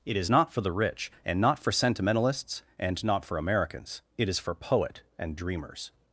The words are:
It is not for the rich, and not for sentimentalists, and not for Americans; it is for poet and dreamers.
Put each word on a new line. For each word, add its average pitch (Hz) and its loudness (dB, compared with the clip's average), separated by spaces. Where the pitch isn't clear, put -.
It 107 0
is 92 2
not 143 4
for 120 0
the 92 0
rich, 95 -2
and 90 0
not 139 4
for - 0
sentimentalists, 113 0
and 92 -2
not 101 0
for 87 -4
Americans; 80 -2
it 107 0
is 90 -2
for - -4
poet - 0
and 80 -4
dreamers. 85 -6